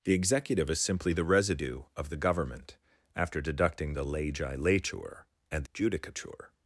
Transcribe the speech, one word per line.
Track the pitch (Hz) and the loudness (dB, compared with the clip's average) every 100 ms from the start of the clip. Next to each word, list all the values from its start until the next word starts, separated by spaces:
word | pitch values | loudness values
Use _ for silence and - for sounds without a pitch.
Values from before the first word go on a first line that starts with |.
The | - | 4
executive | 92 92 139 - 90 76 | 4 4 0 2 0 2
is | 80 | 0
simply | - 92 90 | 0 0 2
the | 82 | 0
residue | 82 98 101 76 67 64 - | 4 4 4 -2 -2 -6 -12
of | - 71 | -10 -8
the | 78 | 0
government, | 92 85 69 62 - - _ _ _ | 0 2 -2 -6 -16 -20 _ _ _
after | - 87 80 | -4 -2 -2
deducting | 76 76 85 - 76 | -2 2 2 2 -4
the | 73 | -2
legi | 69 76 76 71 69 67 | -2 -2 -2 -4 -6 0
lature | 82 95 - - - - - _ _ | 2 2 2 -8 -12 -14 -20 _ _
and | 78 67 | -6 -6
judicature. | - 110 98 - - - - - _ | -2 0 0 -6 -12 -12 -16 -20 _